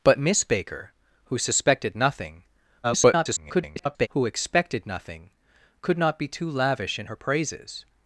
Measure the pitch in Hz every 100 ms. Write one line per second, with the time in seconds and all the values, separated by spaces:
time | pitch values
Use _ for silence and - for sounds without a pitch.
0 | - 131 147 208 - 104 - 76 - _
1 | _ _ _ 123 - 117 - 135 110 107
2 | 131 - 82 82 _ _ _ _ 120 117
3 | 123 165 156 - - 185 117 76 143 -
4 | 120 143 117 - - 175 - 117 104 90
5 | - 80 85 _ _ _ _ _ - 170
6 | 165 151 143 - 165 135 131 127 95 -
7 | 104 110 - 147 143 - - - _ _